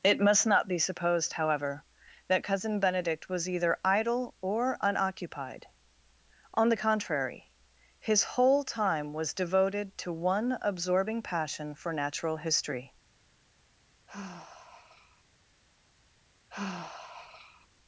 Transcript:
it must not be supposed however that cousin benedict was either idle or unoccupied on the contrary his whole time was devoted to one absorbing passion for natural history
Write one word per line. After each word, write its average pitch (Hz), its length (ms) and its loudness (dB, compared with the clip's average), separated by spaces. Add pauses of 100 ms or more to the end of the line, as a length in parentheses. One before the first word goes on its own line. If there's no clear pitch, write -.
it 202 160 4
must 202 280 6
not 202 200 4
be 180 120 0
supposed 175 540 0
however 147 500 0 (440)
that 185 160 2
cousin 202 360 0
benedict 180 500 0
was 175 180 -2
either 175 380 0
idle 226 560 0
or 226 380 -2
unoccupied 185 880 -4 (880)
on 226 140 6
the 226 80 4
contrary 202 760 -2 (500)
his 214 240 0
whole 269 400 4
time 160 500 0
was 156 200 -4
devoted 190 640 2
to 175 140 -6
one 190 480 0
absorbing 190 640 0
passion 156 540 -4
for - 160 -6
natural 156 460 -2
history 147 540 -4 (4000)